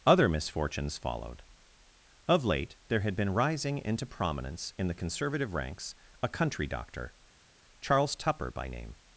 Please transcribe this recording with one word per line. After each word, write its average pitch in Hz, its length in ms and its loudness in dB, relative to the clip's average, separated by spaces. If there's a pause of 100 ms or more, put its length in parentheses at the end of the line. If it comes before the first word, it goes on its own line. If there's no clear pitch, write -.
Other 165 220 8
misfortunes 73 680 0
followed. 58 460 -6 (840)
Of 165 160 6
late 78 320 0 (120)
there 113 140 2
had 101 140 0
been 98 140 2
rising 139 480 0
into 113 280 -2
prominence 76 760 -2
in 92 80 2
the 87 60 0
Conservative 135 600 -2
ranks 71 400 -4 (300)
a 123 40 0
country - 400 -2
doctor, 64 460 -8 (680)
Charles 143 340 2
Tupper 71 360 -2
by 64 160 -6
name. 58 280 -10 (220)